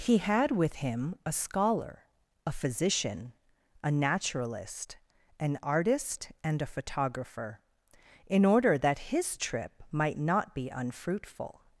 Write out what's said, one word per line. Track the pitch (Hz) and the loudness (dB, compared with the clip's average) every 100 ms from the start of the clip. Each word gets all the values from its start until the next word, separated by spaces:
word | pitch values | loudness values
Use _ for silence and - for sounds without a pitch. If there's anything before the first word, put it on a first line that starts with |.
He | - 226 | 6 4
had | 202 214 294 | 4 2 2
with | 214 156 - | 2 2 0
him | 135 117 143 185 - | -4 -2 -4 -4 -4
a | |
scholar, | - - 190 208 202 - - _ _ _ _ | -4 -2 0 2 2 -4 -14 _ _ _ _
a | - | -6
physician, | - 139 120 180 - 120 101 120 - _ _ _ - | -2 -4 0 0 0 -2 -6 -12 -16 _ _ _ -4
a | 147 | 0
naturalist, | 147 139 180 - 135 117 107 95 - - - _ _ _ - | 2 2 2 -2 -4 -4 -6 -10 -12 -12 -16 _ _ _ -4
an | 151 143 | -2 -2
artist, | 143 156 180 285 - - - - | 0 0 2 0 -2 -8 -12 -6
and | 156 151 | -2 -2
a | |
photographer, | 143 - - - 135 123 127 - 113 107 _ _ _ - - - | -2 -6 -6 -2 -2 -2 -10 -8 -10 -10 _ _ _ -20 -20 -20
in | - 190 | 0 6
order | 196 220 240 147 | 8 6 6 4
that | 143 139 - | 4 0 -2
his | 302 349 - | -2 -2 -4
trip | - 117 - _ - | -4 -4 -6 _ -6
might | 151 151 - | 0 0 0
not | 151 196 - | 2 2 0
be | - 127 | -8 -6
unfruitful. | 127 123 - - 202 - - 127 - - _ | -6 -6 -6 -4 -4 -6 -10 -10 -12 -20 _